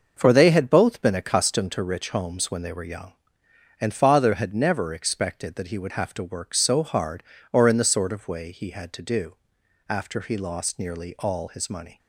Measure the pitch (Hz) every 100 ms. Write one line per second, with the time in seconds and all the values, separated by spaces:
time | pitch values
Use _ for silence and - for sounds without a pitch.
0 | _ - 131 123 170 165 127 156 233 -
1 | 120 92 - 92 - - 95 - 92 90
2 | - 110 87 90 - 90 87 85 85 82
3 | 90 _ _ _ _ _ _ _ 110 -
4 | 135 143 123 92 101 104 156 156 82 80
5 | - - 92 - 82 80 90 107 95 -
6 | 90 - 90 90 85 - - 135 156 110
7 | 78 82 _ - _ 123 117 117 117 110
8 | 92 101 - 82 82 90 98 98 87 -
9 | 85 117 80 _ _ _ _ _ - 104
10 | - 113 - 107 92 87 - - 90 85
11 | 87 - 107 90 85 104 - 92 82 -